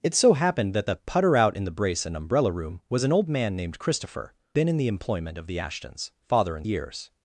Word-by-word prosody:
It 165 - 0
so 245 -3 +9
happened 170 - +1
that 105 -1 -1
the - - -1
"putter 180 -3 +2
out" 110 -4 +5
in 100 - -4
the 85 -3 -7
brace 90 -5 -1
and 80 0 -7
umbrella 95 - +1
room 85 0 -8
was 125 +1 0
an 135 - +2
old 195 +1 +4
man 115 -10 -1
named 85 -2 -7
Christopher, - - -4 0.2
been 155 +3 +3
in 165 - +1
the 140 -4 +1
employment 90 -5 -4
of 80 - -13
the 90 -2 -5
Ashtons 85 - -8 0.2
(father 80 -2 +2
and 80 - -9
years. 110 -1 -6
100 Hz, 240 wpm, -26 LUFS, -, 0.2 s, so